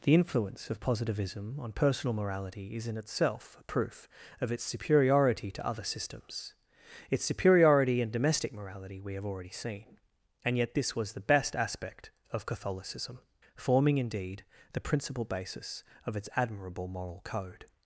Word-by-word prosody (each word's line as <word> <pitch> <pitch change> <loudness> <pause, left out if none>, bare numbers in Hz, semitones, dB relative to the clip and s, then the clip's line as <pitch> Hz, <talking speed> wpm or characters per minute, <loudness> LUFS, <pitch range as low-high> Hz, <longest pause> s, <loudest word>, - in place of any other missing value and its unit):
The 145 - +8
influence 130 - +1
of 115 - -4
Positivism 110 0 -2
on 115 -5 -8
personal 130 -1 +2
morality 100 0 -5
is 115 0 -5
in 110 -1 -4
itself 110 +1 -2
a - - -25
proof - - -3 0.3
of 125 - -2
its 120 - -3
superiority 135 -7 +4
to - - -6
other - - -3
systems. - - -6 0.6
Its - - +1
superiority 145 -9 +7
in 115 - -1
domestic 145 +7 +2
morality 95 -2 -11
we 100 0 -8
have 95 +1 -6
already 95 -2 -7
seen, 110 -2 -9 0.4
and 120 0 +2
yet 120 -1 +1
this 140 -5 0
was 110 -2 -3
the - - -8
best 140 +8 +4
aspect - - -4 0.2
of - - -5
Catholicism, 95 -1 -6 0.4
forming 140 +3 +4
indeed 105 -6 -5 0.3
the - - -3
principal 140 -4 -1
basis 95 -3 -6 0.2
of - - -3
its 105 0 -6
admirable 95 -7 -2
moral 90 -2 -8
code. 95 -5 -7
110 Hz, 155 wpm, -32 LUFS, 95-130 Hz, 0.6 s, The